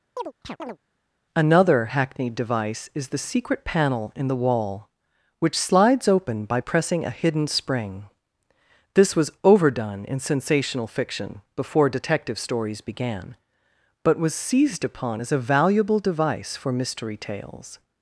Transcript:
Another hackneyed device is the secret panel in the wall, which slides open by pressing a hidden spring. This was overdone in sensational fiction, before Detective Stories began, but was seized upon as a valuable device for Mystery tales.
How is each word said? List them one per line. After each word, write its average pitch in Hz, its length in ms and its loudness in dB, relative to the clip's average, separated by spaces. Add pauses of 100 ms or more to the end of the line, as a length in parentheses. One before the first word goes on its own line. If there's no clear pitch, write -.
(1300)
Another 160 520 6
hackneyed 127 500 -2
device 113 600 -4
is 139 140 -6
the 147 80 -4
secret - 480 -4
panel 131 500 0
in 135 120 -4
the 135 80 0
wall, 113 540 -2 (500)
which 165 200 0
slides 226 480 4
open 123 380 0
by 120 160 -2
pressing 165 460 -2
a 110 60 -6
hidden 151 360 0
spring. 101 600 -4 (840)
This 190 240 4
was 156 140 2 (120)
overdone 120 600 4
in 135 140 -4
sensational 135 680 -2
fiction, 101 540 -6 (160)
before 139 320 2
Detective 127 500 -2
Stories 110 420 -4
began, 110 560 -8 (680)
but 160 160 4
was 160 160 0
seized 269 500 0
upon 120 380 -6
as 120 120 -4
a 143 60 2
valuable 196 640 2
device 151 560 -2
for 131 160 -4
Mystery 120 440 -4
tales. - 640 -12 (220)